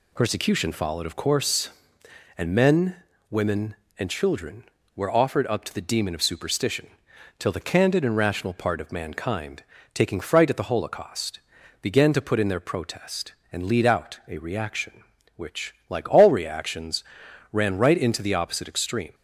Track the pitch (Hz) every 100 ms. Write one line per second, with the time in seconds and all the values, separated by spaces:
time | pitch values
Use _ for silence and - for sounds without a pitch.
0 | _ - 120 98 - 202 85 - 78 80
1 | 82 - 139 143 - - - - _ _
2 | - - - - 85 101 135 156 185 180
3 | _ _ _ 107 104 101 107 - _ -
4 | 95 - 196 139 76 104 - _ _ -
5 | 98 117 131 156 117 107 - - 85 113
6 | 98 85 - 87 82 - 127 - - _
7 | _ - - _ 110 87 - 175 190 185
8 | 131 110 104 98 95 90 92 82 78 90
9 | 80 78 - 98 73 69 _ - _ -
10 | 113 98 - 165 160 - - 120 78 -
11 | - - - - _ - - _ 104 123
12 | 151 143 - 113 101 90 - 95 78 -
13 | - - - _ _ 87 92 117 117 101
14 | - - - 82 82 101 107 - - -
15 | _ _ _ - 80 - - _ _ 87
16 | - 156 208 120 78 78 80 - 80 -
17 | - - - - _ 107 104 95 127 175
18 | 123 107 101 90 85 - - - - 117
19 | 80 _